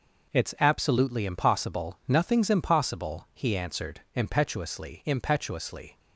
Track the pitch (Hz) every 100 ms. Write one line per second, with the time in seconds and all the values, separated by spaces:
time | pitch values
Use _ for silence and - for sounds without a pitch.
0 | _ _ _ 131 - - 147 151 - 123
1 | 131 120 98 92 127 104 - 87 82 -
2 | - 143 175 240 214 196 - 160 - 87
3 | 85 76 - - 127 98 87 - 78 -
4 | _ - 107 143 151 107 82 - 78 73
5 | - 131 - 151 - 85 - - - _
6 | _